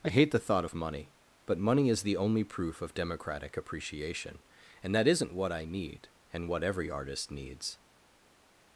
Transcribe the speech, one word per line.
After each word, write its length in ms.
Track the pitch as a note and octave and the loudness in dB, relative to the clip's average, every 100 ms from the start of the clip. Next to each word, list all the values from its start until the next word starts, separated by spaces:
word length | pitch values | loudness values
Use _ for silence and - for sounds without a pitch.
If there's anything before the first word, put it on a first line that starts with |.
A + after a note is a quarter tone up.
I 60 | - | 4
hate 220 | G#2 D3+ | 6 6
the 80 | A2+ | 4
thought 260 | - F#2+ | 2 2
of 100 | E2+ | 2
money. 400 | E2+ D#2+ C#2+ C#2+ _ _ _ - | -2 -4 -4 -10 _ _ _ -2
But 80 | F2+ | 2
money 320 | G#2 C3+ C3 | 4 4 4
is 140 | A2 | 2
the 120 | G2+ | 2
only 280 | F#2 G2+ A2 | 2 4 2
proof 400 | G#2 - E2+ D#2+ | 0 -2 -4 -4
of 100 | E2 | -6
democratic 640 | - E2+ E2 - D2 C#2+ - | -4 -4 -4 -6 -6 -6 -8
appreciation, 800 | - D#2 - D2+ D2+ F2 - - - - - - | -6 -8 -8 -6 -6 -6 -8 -14 -20 -20 -20 -10
and 100 | F#2 | 0
that 140 | G#2+ A#2+ | 4 6
isn't 260 | F3 - | 4 0
what 180 | F#2 F#2+ | -2 -2
I 140 | E2+ | -2
need, 440 | D#2+ F#2+ E2+ - - _ _ | -4 -4 -6 -10 -18 _ _
and 160 | E2+ E2+ | -6 -2
what 160 | E2+ | 0
every 280 | F2 F#2 D2+ | 0 0 -2
artist 400 | C#2+ C2+ C2+ - | -4 -6 -6 -6
needs.... 480 | C#2+ C2+ B1+ - - _ _ _ _ _ _ _ _ _ | -8 -10 -8 -10 -10 _ _ _ _ _ _ _ _ _